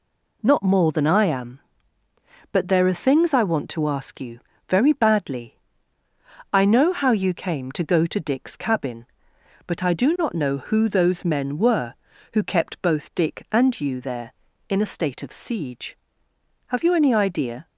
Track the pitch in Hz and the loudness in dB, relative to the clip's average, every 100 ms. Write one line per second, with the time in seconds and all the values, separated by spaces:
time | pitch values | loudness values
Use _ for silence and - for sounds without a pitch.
0 | _ _ _ _ 214 285 190 196 165 151 | _ _ _ _ 2 2 4 4 2 2
1 | 147 190 196 131 120 131 _ _ _ _ | 2 2 2 -2 -6 -16 _ _ _ _
2 | _ _ _ - _ 196 175 185 185 175 | _ _ _ -20 _ -4 2 2 2 2
3 | 254 302 339 262 196 160 - - 151 139 | 2 4 4 2 2 -2 -2 -4 -2 -2
4 | - - 127 117 _ _ _ 185 269 294 | -8 -12 -12 -12 _ _ _ 2 2 4
5 | 220 214 - 127 120 _ _ _ _ _ | 2 2 0 -8 -8 _ _ _ _ _
6 | _ _ _ - - - 202 233 320 370 | _ _ _ -20 0 2 4 4 2 2
7 | 269 214 185 175 - 151 127 - 160 170 | 0 2 0 -2 -4 -6 -6 -6 0 2
8 | 165 - - 131 - - - 226 135 117 | 2 -2 -4 -6 -6 -10 -2 -2 -2 -10
9 | 113 _ _ _ _ _ - 175 180 170 | -18 _ _ _ _ _ -8 -2 -2 2
10 | 262 359 339 165 143 139 - 220 220 190 | 0 0 -2 -2 -2 -4 -2 0 0 2
11 | 175 180 175 147 139 147 233 196 120 - | 0 0 -2 -2 -2 0 0 0 -4 -12
12 | _ - _ 214 185 180 - - 180 156 | _ -20 _ -4 0 -2 -2 -4 -2 -2
13 | - - 165 - - 220 262 - 143 127 | -4 -2 -2 -4 -4 0 0 0 -6 -6
14 | 127 123 117 _ _ _ _ 196 208 - | -8 -8 -10 _ _ _ _ -2 -2 -2
15 | 151 - 131 - - 226 131 123 - - | -4 -4 -12 -12 -8 -6 -6 -8 -14 -16
16 | _ _ _ _ _ _ _ 247 339 349 | _ _ _ _ _ _ _ -2 0 2
17 | 294 220 196 175 123 120 - | 4 2 0 -2 -4 -6 -12